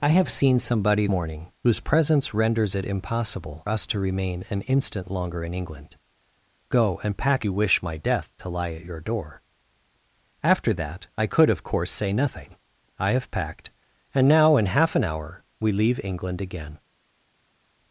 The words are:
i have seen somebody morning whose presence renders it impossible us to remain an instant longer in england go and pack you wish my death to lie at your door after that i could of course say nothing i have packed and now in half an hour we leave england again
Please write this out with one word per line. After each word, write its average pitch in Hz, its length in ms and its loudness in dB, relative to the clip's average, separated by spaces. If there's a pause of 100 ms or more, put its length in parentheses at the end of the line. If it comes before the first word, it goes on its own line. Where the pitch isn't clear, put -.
i 147 60 2
have 175 220 4
seen 131 260 4
somebody 104 480 2
morning 82 460 -2 (120)
whose 117 180 4
presence 156 520 2
renders 110 420 0
it 95 100 -2
impossible 95 800 -4
us 110 200 -2
to 104 120 -4
remain 95 520 -2
an 101 120 -2
instant 131 480 -2
longer 87 320 -4
in 85 100 -6
england 80 440 -8 (720)
go 107 340 2
and 101 140 -2
pack 135 280 0
you 101 80 0
wish 98 300 0
my 82 160 -6
death 107 400 -4
to - 100 -10
lie 87 240 -4
at 80 140 -10
your 82 160 -10
door 85 400 -6 (1000)
after 156 320 2
that 85 340 -6 (100)
i 110 80 0
could 147 240 4
of - 140 0
course 90 280 0
say 98 220 0
nothing 113 420 -2 (420)
i 98 140 0
have 127 200 -2
packed - 400 -6 (440)
and 135 120 4
now 156 300 6
in 101 100 2
half 131 260 2
an 135 100 2
hour 78 400 -6 (160)
we 110 120 2
leave 113 320 2
england 92 360 -4
again 80 380 -8 (1120)